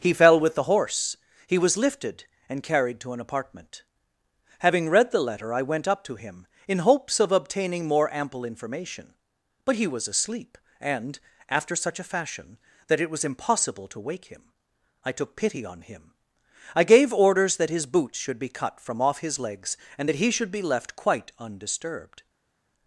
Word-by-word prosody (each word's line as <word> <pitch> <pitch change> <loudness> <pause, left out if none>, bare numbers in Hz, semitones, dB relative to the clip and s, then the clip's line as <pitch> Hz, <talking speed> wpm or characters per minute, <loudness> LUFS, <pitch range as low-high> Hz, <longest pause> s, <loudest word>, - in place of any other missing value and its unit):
"He 180 -1 +3
fell 165 -1 +10
with 160 0 +1
the 145 +2 -2
horse; 205 +2 +2 0.3
he 185 -1 +2
was 180 0 +4
lifted, 280 - -2 0.2
and 135 +1 -7
carried 125 -7 0
to 125 0 -9
an 120 - -9
apartment. 130 - -9 0.8
Having 175 -2 +3
read 225 +7 +6
the - - +2
letter, 110 0 -5
I 125 - 0
went 155 +5 -3
up 195 0 0
to 130 - -9
him, 95 -5 -17 0.2
in 195 -2 0
hopes 265 +8 +4
of 210 -3 +3
obtaining 185 -2 -1
more 150 0 +2
ample 140 -4 -6
information; 120 +9 -10 0.5
but 270 - +1
he 225 -1 0
was 125 - -3
asleep, 220 - -2 0.2
and, 140 -1 -5 0.3
after 150 +5 -1
such 170 0 -2
a 185 - -11
fashion, 165 - -7 0.3
that 155 - +3
it 170 -1 -2
was 155 -1 -2
impossible 140 - -1
to - - -14
wake 170 - -9
him. - - -23 0.5
I - - -2
took - - -7
pity 205 - -3
on 90 -5 -13
him; - - -21 0.6
I 165 - +5
gave 230 +6 +8
orders 195 -1 +5
that 165 -2 +1
his 165 -1 -2
boots 140 -1 0
should 135 - -5
be 130 - -6
cut - - -6
from 125 0 -5
off 140 +1 +2
his 155 -4 -3
legs, 100 -7 -6 0.2
and 145 +2 -2
that 155 - +2
he 230 +10 +2
should 220 -3 -1
be 210 -1 -5
left 125 -9 -3
quite - - -1
undisturbed." 110 - -8
155 Hz, 185 wpm, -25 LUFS, 125-185 Hz, 0.8 s, fell